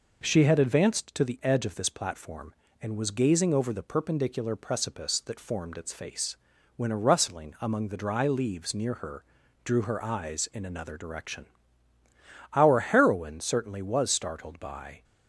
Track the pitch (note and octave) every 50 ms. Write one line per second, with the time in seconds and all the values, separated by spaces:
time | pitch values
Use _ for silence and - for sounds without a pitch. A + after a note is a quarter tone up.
0 | _ _ _ _ - - - D#3+ D3+ C#3 D#3+ D3 C#3 B2+ B2+ C#3+ F#3 A3+ A3 -
1 | - - _ - C#3+ B2 B2 - - C3 C3+ B2+ G#2+ G#2+ - - F#2 - _ -
2 | G#2 F#2+ E2 - - - E2 D2 C#2+ D#2+ _ _ _ _ _ _ - A2 A2 G#2+
3 | A2 G2+ G2+ A2 B2+ C#3+ E3 E3 F#3+ F3+ D3+ C3+ B2+ A#2+ A2 F#2+ F2+ - - D#3
4 | D#3 - E3 D3 C3+ A#2+ - C3 A2+ A2+ A2 - - - - - - - - -
5 | D#2 D2+ - - _ - - - - - B2 G2 E2+ E2+ E2 E2 E2 - - -
6 | F2+ D#2+ - - - - - _ _ _ _ _ _ _ _ - A#2+ A2+ A2 G#2
7 | G#2 B2+ E3+ E3 - - F2+ E2 D#2 D2+ - - A#2+ A2+ A2 G#2+ A2 G2+ G2 F#2
8 | G#2 G#2 G#2 A#2 C3+ D3 C#3 B2+ C3 A2+ F#2 E2+ E2 - - G#2 G#2+ A#2+ A#2 -
9 | - D#2 C#2+ C#2 _ _ _ _ _ _ _ _ _ - A#2+ A#2+ G#2+ A#2+ A2 -
10 | - A2+ A2+ G2+ F2 D#2 D#2 D#2 - - - A2+ F#2+ F#2 F2 E2+ D#2+ - D#2 D#2
11 | F2 E2 D#2+ D#2 - - - - C#2+ _ _ _ _ _ _ _ _ _ _ _
12 | _ _ _ _ _ - - - - - - C#3 D3+ D#3 C3 A#2 - - - B3
13 | C#4+ G#3+ A2 F2 E2 D2+ D#2 D#2+ - - - A#2+ - G#2 G2 G2 F#2+ F#2+ A2+ C#3
14 | C3 - - - - E2+ D#2+ D2+ - D#2+ D#2 - - D2 C#2+ C#2 C2+ C#2+ D2 -
15 | _ _ _ _ _